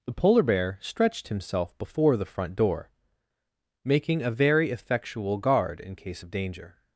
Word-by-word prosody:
The 125 Hz, -, -7 dB
Polar 215 Hz, -, +5 dB
Bear 95 Hz, -, 0 dB
stretched 230 Hz, -, -1 dB
himself 90 Hz, -4 st, -5 dB
before 155 Hz, -5 st, +2 dB
the 95 Hz, -, -4 dB
front 95 Hz, -1 st, -7 dB
door, 110 Hz, 0 st, 0 dB, 0.9 s
making 150 Hz, +4 st, +1 dB
a 125 Hz, -, -1 dB
very 145 Hz, +5 st, +3 dB
effectual 110 Hz, -3 st, -4 dB
guard 135 Hz, +7 st, +1 dB
in 95 Hz, +1 st, -12 dB
case 90 Hz, -2 st, -12 dB
of 90 Hz, -, -18 dB
danger. 95 Hz, -3 st, -7 dB
110 Hz, 155 wpm, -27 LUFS, 95-145 Hz, 0.9 s, Polar